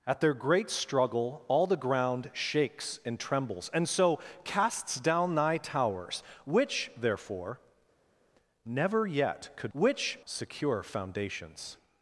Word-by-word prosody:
At 130 +1 0
their 155 0 +5
great 160 - +2
struggle 125 0 0
all 180 - +5
the 195 -1 +3
ground 125 -2 0
shakes 150 -5 -1
and 115 -1 -5
trembles, 125 -10 -2
and 165 +1 +2
so 175 -5 +4 0.2
casts 200 - 0
down 170 +5 +2
thy 155 +2 +3
towers, 120 - -2 0.2
which, - - +2
therefore, - - -3 1.1
never 190 - +1
yet 145 -7 -1
could - - -8
which - - +2
secure - - -3
foundations." 95 -4 -7
135 Hz, 120 wpm, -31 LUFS, 120-165 Hz, 1.1 s, their